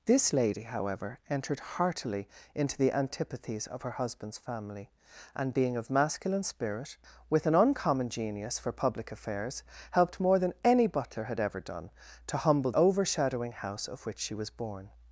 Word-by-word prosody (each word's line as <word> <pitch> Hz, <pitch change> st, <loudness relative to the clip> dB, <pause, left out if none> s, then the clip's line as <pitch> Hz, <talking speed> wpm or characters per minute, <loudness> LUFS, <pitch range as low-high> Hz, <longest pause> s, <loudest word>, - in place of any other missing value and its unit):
This 245 Hz, -, +6 dB
lady, 110 Hz, -6 st, +2 dB
however, 100 Hz, -3 st, -5 dB
entered 140 Hz, 0 st, -2 dB
heartily 125 Hz, -, -2 dB, 0.3 s
into 145 Hz, -2 st, 0 dB
the 135 Hz, -1 st, +4 dB
antipathies 130 Hz, -5 st, -3 dB
of 125 Hz, -1 st, -10 dB
her 125 Hz, 0 st, -6 dB
husband's 120 Hz, -4 st, -5 dB
family, 105 Hz, -4 st, -9 dB, 0.5 s
and 135 Hz, -2 st, -2 dB
being 125 Hz, -2 st, +2 dB
of 115 Hz, +2 st, -6 dB
masculine 155 Hz, +8 st, +2 dB
spirit, 120 Hz, -, -4 dB, 0.3 s
with 155 Hz, +1 st, +3 dB
an 155 Hz, -, +4 dB
uncommon 165 Hz, -, +4 dB
genius 110 Hz, 0 st, -3 dB
for 120 Hz, -, -4 dB
public 115 Hz, -3 st, -2 dB
affairs, 110 Hz, +3 st, -5 dB, 0.3 s
helped 180 Hz, 0 st, +4 dB
more 190 Hz, 0 st, +6 dB
than 180 Hz, -1 st, 0 dB
any 240 Hz, -1 st, +7 dB
Butler 130 Hz, -, -4 dB
had -, -, -5 dB
ever 105 Hz, -2 st, -1 dB
done -, -, -10 dB, 0.3 s
to -, -, -2 dB
humble 145 Hz, -4 st, +4 dB
overshadowing 150 Hz, -10 st, +3 dB
house 100 Hz, -1 st, -5 dB
of -, -, -12 dB
which -, -, -7 dB
she -, -, -3 dB
was 105 Hz, 0 st, -5 dB
born. 100 Hz, -4 st, -9 dB
125 Hz, 165 wpm, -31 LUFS, 110-155 Hz, 0.5 s, any